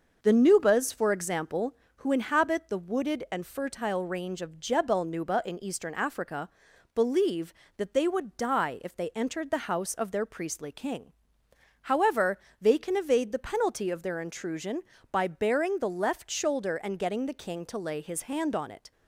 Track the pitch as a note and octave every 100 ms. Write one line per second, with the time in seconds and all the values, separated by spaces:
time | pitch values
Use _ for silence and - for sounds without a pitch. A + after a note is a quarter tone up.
0 | _ _ G#3+ A3+ C4+ G#4 G#3 A3 C4 -
1 | A3 G3 F3 E3+ E3 E3 B3 _ _ _
2 | C4+ C4+ A3 D4 D#4+ E4 D#4+ G3 F3 A#3+
3 | C#4 D4+ - F#3 - - C#4 A3+ A3+ F#3
4 | F3+ F3+ F3+ F3+ E3 D#3+ - C4+ D4 G3
5 | E3 E3 D#3+ G#3 G3 F3 G3 F3 E3+ D3+
6 | C4+ - F3 D3 E3+ _ _ _ _ -
7 | A#3+ C#4+ G4 E3+ E3 _ _ - G3+ C4+
8 | E4+ F#4 B3+ - A#3 C4 D#3 A#2+ F3+ -
9 | F3 A3+ B3+ D#4+ C#4+ - - F3 F#3+ -
10 | G#3 G3+ A3 - E3 - D3 - C#4 F#3+
11 | D2 _ _ _ _ _ _ _ - C#4
12 | G#4 A#3+ F#3 G3 - _ G3+ D4+ - F#4+
13 | D#4 B3 B3+ B3 - A4 G#4 - F#3+ E3+
14 | F#3 E3+ E3 - F3+ D#3+ F3+ C#4+ - -
15 | _ G3 F#3 D#3+ G#3+ C4 F4 G4 G#3 F3
16 | G#3 - - - D#4+ C#4 G3 - G3+ F#3
17 | F3+ G#3+ C4+ - - E3+ E3 G#3 E3+ D3+
18 | D3+ E3 - C#4+ D#4+ G3+ C3+ G2+ - _